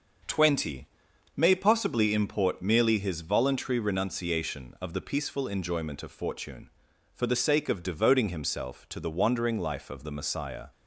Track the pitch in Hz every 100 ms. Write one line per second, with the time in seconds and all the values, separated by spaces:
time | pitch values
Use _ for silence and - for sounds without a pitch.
0 | _ _ - - 156 139 - 65 - _
1 | _ _ _ - 170 - 202 226 180 127
2 | 107 107 101 - 92 - 95 113 117 107
3 | 98 82 82 104 135 135 - 123 104 95
4 | 95 - 87 82 80 - 62 - 87 90
5 | - 160 - 139 123 98 85 85 78 71
6 | 73 - 85 - - 64 55 _ _ _
7 | _ - 117 120 - 147 147 98 90 78
8 | 113 131 107 85 71 - 64 - - 92
9 | 80 80 107 120 117 113 82 69 - 69
10 | 71 71 71 82 69 58 58 _